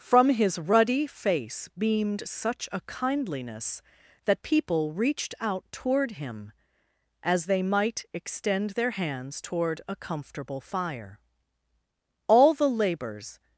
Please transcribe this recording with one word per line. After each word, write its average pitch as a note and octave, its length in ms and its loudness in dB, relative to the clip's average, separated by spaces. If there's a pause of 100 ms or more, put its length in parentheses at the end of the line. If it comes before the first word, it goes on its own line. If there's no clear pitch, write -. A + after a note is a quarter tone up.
From B3+ 280 6
his G#3+ 280 2
ruddy A3+ 480 2
face D#3 720 -4
beamed G#3 480 0
such - 460 -6
a F#3+ 100 -4
kindliness D#3 1000 -6 (420)
that G3+ 160 2
people D#3+ 500 0
reached A3+ 480 -4
out G3 320 -4
toward C4 420 -2
him A2+ 380 -10 (720)
as F3 240 0
they F#3+ 160 2
might G3+ 500 0
extend G3 600 -4
their A#3 200 -2
hands C#3 520 -6
toward E3+ 480 -2
a G3 80 -6
comfortable C#3 640 -8
fire. C3 580 -6 (1080)
All C4+ 260 10
the C#4+ 160 2
labors D#3+ 720 -2 (160)